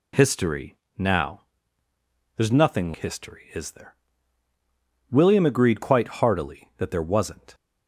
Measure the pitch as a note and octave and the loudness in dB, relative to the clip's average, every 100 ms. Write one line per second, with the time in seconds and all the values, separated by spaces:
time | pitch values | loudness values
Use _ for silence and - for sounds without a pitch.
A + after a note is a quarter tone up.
0 | _ - C#3 - F2+ C#2+ C2 _ _ - | _ 2 2 2 -4 -4 -10 _ _ -6
1 | F#2+ F#2 D2 - _ _ _ _ _ _ | 0 0 -2 -8 _ _ _ _ _ _
2 | _ _ _ - A2 B2+ D#3 G#2+ F2 D#2 | _ _ _ -4 0 2 2 0 -6 -8
3 | - - - - - E2+ - - - _ | -10 -12 -18 -20 -14 -12 -12 -18 -20 _
4 | _ _ _ _ _ _ _ _ _ _ | _ _ _ _ _ _ _ _ _ _
5 | _ B2 F3+ G#3 D#3+ A#2 B2 A2 - B2+ | _ 2 4 4 2 2 2 2 2 0
6 | G#2+ - A#2+ F2+ C#2+ D2 _ _ G2 F2 | 0 -2 0 0 -6 -12 _ _ -6 -4
7 | D#2+ G#2 F#2+ - - _ _ _ | -2 -2 -2 -10 -20 _ _ _